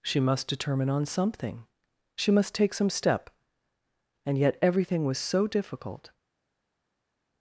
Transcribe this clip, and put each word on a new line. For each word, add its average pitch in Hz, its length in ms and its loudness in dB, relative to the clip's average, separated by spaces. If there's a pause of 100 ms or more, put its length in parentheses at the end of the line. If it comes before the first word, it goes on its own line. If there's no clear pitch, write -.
She - 180 0
must 131 280 0
determine 135 420 -2
on 143 160 0
something, 147 600 -4 (500)
she - 160 0
must 202 220 4
take 208 200 2
some 202 160 0
step; - 400 0 (960)
and 139 120 0
yet 139 240 2
everything 180 440 2
was 131 120 0
so 196 300 0
difficult. - 640 -6 (1300)